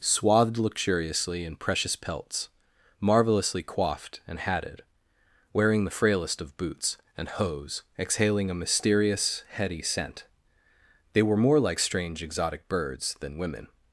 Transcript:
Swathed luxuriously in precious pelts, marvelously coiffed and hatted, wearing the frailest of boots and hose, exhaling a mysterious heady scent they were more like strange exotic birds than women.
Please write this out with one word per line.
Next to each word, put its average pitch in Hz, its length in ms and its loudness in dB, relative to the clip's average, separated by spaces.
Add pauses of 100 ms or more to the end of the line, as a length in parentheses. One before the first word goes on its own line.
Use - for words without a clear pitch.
Swathed 113 560 4
luxuriously 87 880 -2
in 80 100 -10
precious - 400 -2
pelts, - 540 -8 (500)
marvelously 104 640 4
coiffed - 640 -4
and 85 120 -10
hatted, - 420 -4 (720)
wearing 107 320 4
the 87 60 -2
frailest 95 520 2
of 73 160 -12
boots - 400 -4 (180)
and 80 140 -6
hose, 80 540 -4 (140)
exhaling 101 540 2
a - 20 -4
mysterious 104 960 0
heady 90 320 -4
scent - 440 -6 (880)
they 107 60 6
were 107 160 4
more 135 220 6
like 87 200 0
strange 82 460 -4
exotic 80 440 -4
birds 73 520 -4
than 71 180 -10
women. 78 300 -6 (240)